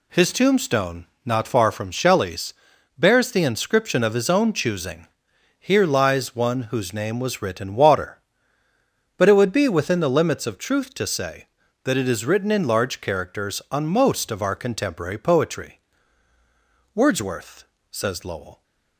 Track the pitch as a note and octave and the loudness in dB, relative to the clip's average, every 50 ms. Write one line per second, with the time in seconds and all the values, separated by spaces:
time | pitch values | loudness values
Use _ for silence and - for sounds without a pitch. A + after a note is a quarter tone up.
0 | _ _ - F3 F3+ - - - B3 C4+ C4+ B3+ - - - A2 F#2+ F2 E2+ F2 | _ _ 0 0 0 2 2 0 2 2 2 0 -2 -2 -2 -2 -2 -4 -8 -12
1 | E2+ _ _ _ _ A2+ A2+ A2+ A2 - - B2+ A2+ G#2+ - - G#2 F#2+ F2+ - | -16 _ _ _ _ -2 -2 -2 -2 2 4 4 4 4 2 -2 -10 -8 -6 0
2 | - F3 F#3+ D#3+ G#2+ F2+ E2+ - - - _ _ _ _ _ _ _ _ _ - | 4 4 4 4 2 -2 -6 -10 -10 -12 _ _ _ _ _ _ _ _ _ 2
3 | C#3+ F#3 A#3+ B3+ A#3 - - G3 D#3+ C3 A2+ - - - - A3 A3 - - B2+ | 2 4 4 4 2 0 -2 0 0 0 -2 -4 -4 0 0 -2 0 0 -2 0
4 | A#2 A2 G#2+ A#2+ A#2 - F3 G3+ A3+ A3+ G3+ - - A#2+ G#2 F#2 E2+ F#2 D#2+ E2 | 0 0 -2 -2 -2 0 0 2 0 0 -2 -2 -2 -4 -4 -4 -8 -10 -12 -14
5 | - _ _ _ _ _ _ _ _ _ _ _ _ - F#3 G#3+ G3 D#3+ C3+ C3+ | -18 _ _ _ _ _ _ _ _ _ _ _ _ 0 2 2 4 4 2 2
6 | C3+ C3+ C3+ C3+ A#2+ - _ A#2 A#2+ A#2+ B2 C3 B2 G#2+ - A#2 G2 F2+ - G#2+ | 2 2 2 0 -4 -6 _ -2 -2 -2 -2 -4 -6 -4 -6 -6 -6 -6 -8 -6
7 | G#2 A2 A2+ A#2+ B2+ - - - G#2+ F#2+ F2 - G#2 F#2+ G2+ A2 C#3+ D#3 C#3 A2 | -6 -6 -6 -6 -6 -6 -6 -6 -8 -8 -8 -8 -10 -8 2 6 6 6 6 4
8 | D#2 - - _ _ _ _ _ _ _ _ _ _ _ _ _ _ _ _ _ | 0 -10 -14 _ _ _ _ _ _ _ _ _ _ _ _ _ _ _ _ _
9 | _ _ _ _ F3+ G3+ G#3 G3 G3+ F#3+ F#3+ C#4 D4 C4+ F#3 D#3 C#3 - F3+ F3 | _ _ _ _ 6 6 8 6 6 4 4 2 2 2 2 0 0 2 0 0
10 | E3 C3+ B2+ D3 E3+ E3 C#3 - - A#2 F#2+ _ - - C4 C#4+ C4 - _ - | 2 2 2 2 2 2 0 -2 -4 -8 -8 _ -6 -2 -2 -2 -2 -6 _ -6
11 | - - - - F#2+ E2 D#2 - - _ _ _ _ _ _ _ _ C3 C3 C3+ | -6 -6 -4 -6 -8 -8 -10 -16 -20 _ _ _ _ _ _ _ _ -2 -2 0
12 | C3 B2+ A#2+ G#2+ A2+ B2 F3+ G#3 F#3+ G#3 G#3+ G#3 F3 A#2+ A2+ A2 A#2+ B2+ - - | 0 0 -2 -2 0 -2 -2 0 0 0 0 0 0 2 2 2 0 -2 -6 -8
13 | - - G2 F#2 F2+ - - G#2+ G2+ G2+ - - - _ - C#3+ D#3 D#3 F3+ A#3+ | -6 -4 -4 -4 -6 -8 -8 -8 -8 -6 -8 -10 -8 _ -6 -4 -4 -2 2 2
14 | C#4 B3+ - - - - A2+ F#2 G#2 F#2+ G2 - - B2 A2 - G#2+ F#2+ E2 - | 2 2 2 -2 -6 -8 -6 -4 -4 -4 -4 -4 -6 -8 -6 -4 -6 -6 -6 -8
15 | F2 F2 G2+ A2 - - F3 D#3+ A#2+ - - - E2+ D#2 - _ _ _ _ _ | -10 -8 -10 -6 0 2 2 2 2 -2 -6 -14 -14 -16 -20 _ _ _ _ _
16 | _ _ _ _ _ _ _ _ _ _ _ _ _ _ _ _ _ _ _ G3 | _ _ _ _ _ _ _ _ _ _ _ _ _ _ _ _ _ _ _ 0
17 | B3+ D4+ G#3+ B2 G#2 F#2+ E2+ D#2+ - - - - - _ _ _ _ _ - - | 2 2 2 0 -6 -6 -8 -10 -12 -18 -20 -20 -20 _ _ _ _ _ -10 -6
18 | - G#2 F2+ - - F#2 E2 D2+ C2+ B1 B1 _ _ _ _ _ _ _ _ | -6 -6 -6 -6 -10 -10 -12 -12 -14 -18 -20 _ _ _ _ _ _ _ _